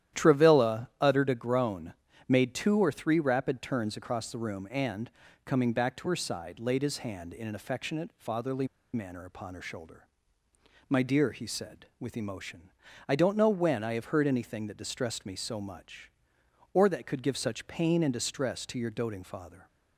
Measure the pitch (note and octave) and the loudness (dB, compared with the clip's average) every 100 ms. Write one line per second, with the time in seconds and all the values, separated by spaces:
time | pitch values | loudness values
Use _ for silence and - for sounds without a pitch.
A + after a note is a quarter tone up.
0 | _ - E3 C#3+ D#3+ D3 A2+ A2 B2 _ | _ 4 6 8 8 8 6 0 -8 _
1 | C#3+ C#3 C#3 A#2+ A#2+ B2 A#2+ F2+ E2+ - | 4 4 2 -2 0 0 0 -4 -12 -16
2 | _ - - C3 B2+ - G#3 G#3 F3+ - | _ -20 2 4 4 0 2 4 2 0
3 | D#3+ E3 C#3 B2 C#3+ C3 - C3 G#2+ A2 | 0 2 2 0 -2 -6 -4 -2 -2 -6
4 | - A#2 - A#2+ A2+ G2 G2 C3+ C3+ G2 | -6 -6 -4 -6 -6 -6 -6 -4 -4 -6
5 | A#2+ _ - _ - C3+ A#2+ A#2 B2+ - | -10 _ -20 _ -2 0 2 2 -2 -2
6 | F3+ E3+ - F#2 E2+ F2 A#2 C3+ D3 - | -4 -4 -4 -6 -8 -6 -2 0 -2 -4
7 | A#2+ F#2+ E2+ D#2 A2 G#2 - B2+ - D#3 | -8 -8 -12 -10 -8 -8 -6 -8 -6 -8
8 | E3+ _ - A2+ B2 C3 C3+ _ _ A#2 | -10 _ -6 -6 -4 -4 -4 _ _ -6
9 | F#2 F2 F2+ - F#2+ F2+ - F#2 D#2+ D#2+ | -6 -12 -16 -14 -14 -12 -12 -14 -16 -20
10 | _ _ _ _ _ _ _ _ _ C3+ | _ _ _ _ _ _ _ _ _ 0
11 | B2+ C#3 C3 - A2 - G#2+ - - _ | 4 2 2 -2 -10 -8 -10 -16 -20 _
12 | A#2 A#2+ G2+ F#2 - F2 F2+ _ - - | -10 -6 -8 -8 -12 -16 -20 _ -20 -16
13 | - C#3 E3 G#3+ A3 F#3+ E3+ A#2+ A2 A#2 | -2 4 4 6 4 4 2 2 -2 -4
14 | - D#3 C#3+ B2+ A2+ A2 G#2+ G2 G#2 - | 0 2 4 2 -2 -8 -8 -8 -10 -4
15 | A#2+ - G2+ F#2 - A2 G2 F#2 - - | -4 -4 -10 -10 -8 -6 -8 -12 -18 -20
16 | - _ _ _ _ _ _ F3+ G3+ D3+ | -20 _ _ _ _ _ _ 6 6 4
17 | - C#3 C#3 B2+ B2 A2 - - E3 E3+ | -4 -2 -2 0 -2 -4 -10 0 4 4
18 | D#3 A#2+ - - B2+ - - B2+ A#2 G#2+ | 4 2 -4 -2 -4 -4 -8 -4 -4 -2
19 | A#2 G2 F2+ G2 F2+ F2 - _ _ | -4 -6 -10 -12 -14 -20 -20 _ _